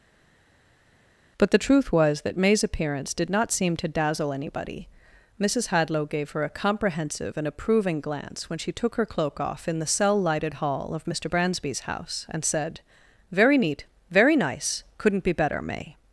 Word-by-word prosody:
But 200 -2 +4
the 215 - +8
truth 270 +3 +4
was 150 -2 +4
that - - -5
May's 205 +3 +5
appearance 145 -9 -3
did 170 +1 -2
not 220 +4 +1
seem 175 -4 +2
to 175 - -3
dazzle 155 -1 -1
anybody. 140 +4 -8 0.5
Missus 210 +3 +1
Hadlow 160 -4 +1
gave 150 -1 -4
her 155 -2 -2
a 150 - -3
comprehensive 200 -5 -2
and 155 -1 -4
approving 185 +2 0
glance 150 +2 -8
when 165 - -5
she 175 - -5
took 235 +6 -3
her 230 - +1
cloak 155 -7 -3
off - - -5
in 165 -1 -2
the 160 - -4
cell 205 +6 +3
lighted 155 -4 -1
hall 140 -2 -4
of 160 -1 -7
Mister 165 -1 -4
Bransby's 175 -7 -1
house, - - -7
and - - -5
said, - - -1 0.5
"Very 235 +10 +7
neat. 150 - 0 0.3
Very 235 - +7
nice. - - 0 0.2
Couldn't 200 -4 +2
be 185 - +2
better, 155 -4 0
May." 155 -2 -9
170 Hz, 175 wpm, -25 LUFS, 150-205 Hz, 0.5 s, the